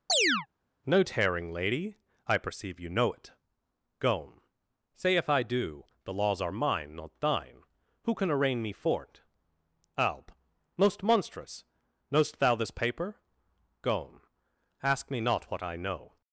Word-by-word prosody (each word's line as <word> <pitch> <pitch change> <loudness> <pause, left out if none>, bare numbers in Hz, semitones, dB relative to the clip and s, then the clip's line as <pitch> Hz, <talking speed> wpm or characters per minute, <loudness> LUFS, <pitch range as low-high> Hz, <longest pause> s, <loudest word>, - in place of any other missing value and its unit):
No 190 +2 +7
tearing, 90 - +1
lady! 125 - -1 0.3
I - - +5
perceive 90 -2 -8
you 85 - -8
know 90 - +2
it. - - -21 0.7
Gon. - - -1 0.5
Say 185 0 +3
if 170 - +1
I 140 -4 +5
do 120 -12 -3 0.2
the 95 - -6
laws 100 0 +1
are - - -1
mine, 75 +1 -1
not 80 -1 -14
thine. - - -1 0.4
Who 230 - 0
can 195 -6 0
arraign 135 -4 +2
me 105 -2 -4
for't? - - -3 0.8
Alb. - - 0 0.5
Most 195 +1 +4
monstrous! 200 - +1 0.5
Know'st 150 +1 +3
thou 120 - +6
this 115 -1 -3
paper? 170 - -2 0.6
Gon. - - -2 0.6
Ask 135 0 +1
me 125 -4 -2
not 120 +1 +1
what - - -4
I 90 -2 -5
know. 95 +2 -6
120 Hz, 140 wpm, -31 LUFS, -, 0.8 s, No